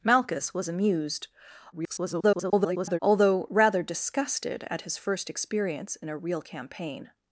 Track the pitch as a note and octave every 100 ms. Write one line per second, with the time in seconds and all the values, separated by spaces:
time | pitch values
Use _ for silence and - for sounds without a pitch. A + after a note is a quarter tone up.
0 | A3 B3+ B3+ D3 - F3 E3+ F3 G#3 E3+
1 | D3+ - - _ - - - E3 E3 -
2 | F3 E3 G#3 F#3+ F3+ G3+ F3+ F3+ F#3 E3+
3 | G3+ G#3 G3+ F#3+ - G3 G#3+ F#3+ - E3+
4 | - - C#4 - D#3+ - - E3 - -
5 | - F#3+ - - - G#3+ G3 D3 G3+ -
6 | D#3 D3+ E3+ E3+ - D3+ B2+ - E3 C3+
7 | C#3+ _ _